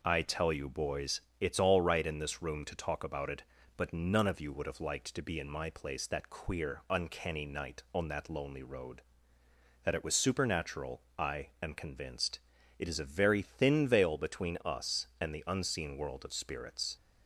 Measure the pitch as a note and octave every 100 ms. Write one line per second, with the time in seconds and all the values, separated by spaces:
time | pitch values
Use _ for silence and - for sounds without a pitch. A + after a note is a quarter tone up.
0 | F2+ E2+ E2 - E2+ D2+ C#2 C2+ D2 C#2
1 | C#2 - _ _ F#2 - F#2+ F#2+ E2+ E2+
2 | D#2+ D2+ D2+ - E2 D2+ C#2 - - D#2
3 | D2+ C#2+ C#2+ C#2+ - _ - - F2 E2+
4 | F2 G#2+ G2+ E2 D2 C#2 C#2 - D#2 C#2+
5 | - - D2 D#2+ C#2+ D2+ D#2+ - D2+ C2+
6 | - D2+ - - - F2+ D2+ - - F#2
7 | E2 - F2 D#2 D2 C#2+ C2 - - F2+
8 | D#2+ D2 - D2+ C#2+ C2+ C2 C2 B1+ -
9 | _ _ _ _ _ _ _ _ - D#2+
10 | - - C3 B2+ B2+ F2 - - C2 B1+
11 | _ - D#2 D2+ D2+ _ D#2+ E2+ E2 C2+
12 | C2 B1 - - _ _ - _ F2 D2+
13 | C#2+ D2+ G2+ G#2 - - C3 D3+ C#3 A2+
14 | F2 D#2 E2 - F2 F2 - C2+ - -
15 | - _ E2 D2+ E2+ F#2+ F2+ - D2+ C#2
16 | D2 C2+ - - - B1+ A#1+ - - -
17 | _ _